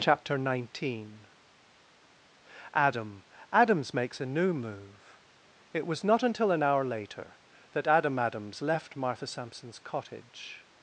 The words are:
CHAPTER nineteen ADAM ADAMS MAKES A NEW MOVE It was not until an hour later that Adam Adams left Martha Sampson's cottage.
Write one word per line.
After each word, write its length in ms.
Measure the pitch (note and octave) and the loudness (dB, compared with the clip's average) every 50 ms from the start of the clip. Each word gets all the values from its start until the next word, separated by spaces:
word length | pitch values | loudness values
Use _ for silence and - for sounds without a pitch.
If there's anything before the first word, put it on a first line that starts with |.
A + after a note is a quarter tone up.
CHAPTER 340 | - E3 D3 - - - C#3+ | 6 4 4 4 2 -2 -2
nineteen 920 | C3+ C3 C3+ C3 B2+ A#2+ A#2 - - D#3+ C3+ A#2+ A2 G#2+ G#2+ G#2+ A2 G#2 - - - _ _ _ _ _ - _ _ - _ _ _ - _ - _ _ _ _ - - - - - - - | -2 0 0 -2 -2 -4 -8 -10 -6 -4 -4 -4 -6 -10 -12 -16 -20 -20 -20 -20 -20 _ _ _ _ _ -20 _ _ -20 _ _ _ -20 _ -20 _ _ _ _ -20 -20 -20 -20 -18 -18 -2
ADAM 520 | - - C#3+ C#3+ B2+ A#2+ A2 G#2+ G2+ G#2 - - - - - - | 2 4 4 4 2 0 -6 -8 -12 -16 -20 -20 -20 -20 -12 2
ADAMS 420 | - G#3 A#3+ A3+ G#3 D#3+ B2+ - | 6 6 6 6 6 2 2 0
MAKES 280 | - C3 B2 - - - | 0 -2 -2 -2 -4 -8
A 60 | C#3 | -6
NEW 260 | B2+ C3 D#3+ F3+ F#3+ | -2 0 0 0 2
MOVE 480 | F3 C#3 A#2 A2 G2+ G2 G2+ G2+ G2+ - - - - - - - - _ _ - - - - _ | 0 -2 -4 -6 -8 -12 -14 -18 -20 -20 -20 -20 -20 -20 -20 -20 -20 _ _ -20 -20 -20 -20 _
It 140 | - E3 - | -6 -4 -2
was 180 | E3+ D#3+ - - | -2 -4 0 4
not 180 | G3 A3 A3+ | 4 4 4
until 300 | B3+ A#3+ A3 - A#3 G3+ | 4 0 2 2 2 2
an 100 | F3 D#3 | 4 4
hour 220 | D3 C#3+ C#3+ C#3 C3+ | 4 4 4 4 2
later 500 | B2+ A#2+ A2 G#2 - - - - - - - _ - - - - - | 0 -2 -4 -6 -10 -12 -14 -14 -14 -18 -20 _ -20 -20 -20 -20 -6
that 160 | - D3+ C#3 D#3 | -4 -2 4 6
Adam 280 | D3+ E3 D3+ D3 C3 | 6 6 6 2 2
Adams 440 | C3 A#2+ A2+ A2+ A2 G#2 G#2 G2+ - | 2 0 0 0 -4 -10 -10 -10 -4
left 340 | C#3 D3+ D#3+ D#3+ - - - | -2 0 -2 -2 -4 -8 -8
Martha 320 | C#3 C3 B2+ A#2+ - C#3 | -4 -4 -4 -4 -4 -8
Sampson's 540 | B2+ - - B2 A#2 - - - A#2+ A2 - | -10 -8 -10 -10 -10 -14 -16 -16 -16 -18 -16
cottage. 840 | - - - C#3+ - - A#2 A2 A2+ - - - - - - - - - - - | -12 -6 -6 -6 -6 -6 -14 -16 -16 -18 -18 -18 -16 -16 -16 -18 -20 -20 -20 -20